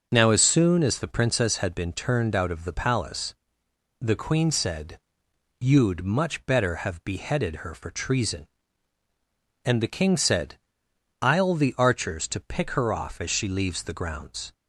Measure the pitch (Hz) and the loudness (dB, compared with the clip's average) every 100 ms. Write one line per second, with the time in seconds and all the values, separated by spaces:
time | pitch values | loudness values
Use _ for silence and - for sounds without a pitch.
0 | _ 120 113 104 - 165 170 175 139 - | _ 4 6 6 4 4 4 4 2 0
1 | 107 - 117 - 113 - 95 90 87 - | -4 0 0 2 -2 0 -4 -2 -6 -4
2 | - 123 113 101 90 82 87 82 123 117 | -2 0 0 0 -2 -4 -6 -4 -2 -2
3 | 76 - - - _ _ _ _ _ _ | -4 -8 -10 -12 _ _ _ _ _ _
4 | 110 101 - 156 160 - 98 78 80 - | -2 -2 0 0 2 0 -4 -6 -12 -18
5 | _ _ _ _ _ _ 127 143 110 87 | _ _ _ _ _ _ 4 6 6 0
6 | 92 113 160 - - 131 92 85 104 85 | -2 0 -2 -6 0 2 2 -2 -6 -6
7 | - 92 - 147 101 78 95 - 85 - | -8 -8 -4 -2 -2 -6 -12 -12 -12 -10
8 | - 131 110 78 76 _ _ _ _ _ | -2 0 0 -4 -14 _ _ _ _ _
9 | _ _ _ _ _ _ - 120 110 - | _ _ _ _ _ _ -2 0 0 0
10 | 190 180 - 92 71 - _ _ _ _ | 2 2 2 0 -2 -12 _ _ _ _
11 | _ _ 120 165 185 165 139 - 127 120 | _ _ 2 2 2 2 0 4 2 2
12 | - 80 - 104 _ - 175 - 117 95 | -4 -6 -6 -8 _ -6 -2 0 0 0
13 | - - 85 - 101 95 95 82 - - | -4 -8 -4 -2 0 0 0 -2 -8 -6
14 | 87 73 69 - - _ | -6 -6 -10 -12 -12 _